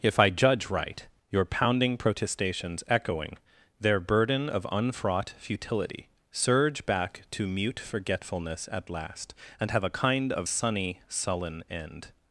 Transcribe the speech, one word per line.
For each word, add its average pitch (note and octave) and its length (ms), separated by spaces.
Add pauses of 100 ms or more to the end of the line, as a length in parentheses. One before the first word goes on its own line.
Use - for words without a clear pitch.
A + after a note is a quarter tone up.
If A2 160
I G2+ 140
judge B2+ 380
right. D#2 360 (240)
Your G2 160
pounding B2 500
protestations, F#2+ 920
echoing E2+ 500 (420)
Their G#2 200
burden A2+ 500
of G2 220
unfraught G2+ 680
futility, - 720 (240)
Surge C#3 560
back F#2 440
to G#2+ 140
mute G2 340
forgetfulness F2+ 920
at G2 180
last D#2+ 460 (240)
And G#2+ 100
have G#2+ 140
a F#2 80
kind C3 420
of F2 160
sunny, F#2+ 640
sullen F2 640
end. E2 380 (220)